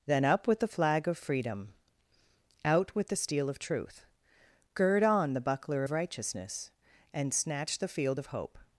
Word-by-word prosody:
Then 140 -2 +3
up 195 - +4
with 225 -1 +4
the 230 - +2
flag 155 -4 +1
of 175 -1 0
freedom; 115 - -4 0.9
out 165 +7 +3
with 205 -1 -1
the 200 - -1
steel 145 -6 0
of 140 - -7
truth, - - -6 0.7
gird 200 +1 +4
on 205 -10 +4
the 130 - -1
buckler 135 +2 -1
of 135 +1 -2
righteousness, 125 - -4 0.4
and 140 -2 -2
snatch 150 +1 0
the 190 - -3
field 145 -6 -1
of 145 - -8
hope. - - -8
150 Hz, 170 wpm, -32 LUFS, 135-185 Hz, 0.9 s, up